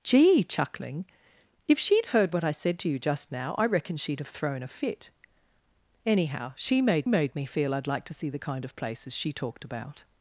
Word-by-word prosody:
Gee!" 305 - +8
chuckling, 165 0 -4 0.6
"if 300 -2 +7
she'd 425 +7 +4
heard 215 - +3
what 175 -1 0
I 155 - +2
said 175 +3 -2
to 175 - -1
you 140 - 0
just 145 +2 -2
now, 130 -1 -5
I 220 - +4
reckon 180 -6 0
she'd 145 -1 -3
have 145 - -7
thrown 140 -4 -4
a - - -8
fit. 205 - -6 0.9
Anyhow 150 - +1
she 260 - +2
made 220 - +3
made 155 - +2
me 145 -2 -4
feel 140 +1 -1
I'd 135 +1 -3
like 140 0 -2
to 165 - -7
see 150 0 -5
the 145 +1 -6
kind 135 -2 -6
of 130 - -12
places 115 +3 -6
she 155 - -1
talked 130 -5 -7
about. 120 +5 -10
150 Hz, 210 wpm, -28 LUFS, 135-195 Hz, 0.9 s, Gee